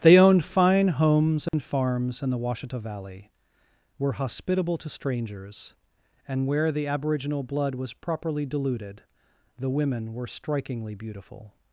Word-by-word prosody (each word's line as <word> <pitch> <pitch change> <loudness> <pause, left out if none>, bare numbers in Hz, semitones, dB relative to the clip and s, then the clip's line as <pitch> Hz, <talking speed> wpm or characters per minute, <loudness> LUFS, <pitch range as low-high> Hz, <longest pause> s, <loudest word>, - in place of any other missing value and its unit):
They 170 +2 +12
owned 185 -2 +9
fine 190 +3 +5
homes 155 -1 +3
and 160 -3 -1
farms 125 -1 -2
in 130 - 0
the 125 - -1
Washita 125 +1 -4
valley, 100 -2 -10 0.7
were 140 -1 -1
hospitable 175 +6 -1
to 160 - -11
strangers, 110 -9 -6 0.5
and 135 0 -2
where 150 +3 +2
the 150 -1 -2
aboriginal 145 0 -2
blood 140 +1 -2
was 130 -2 -6
properly 160 -3 -4
diluted 125 -8 -4 0.5
the 130 +1 -3
women 130 -5 -1
were 120 +1 -6
strikingly 130 -8 -5
beautiful. 105 0 -13
135 Hz, 140 wpm, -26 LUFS, 120-150 Hz, 0.7 s, They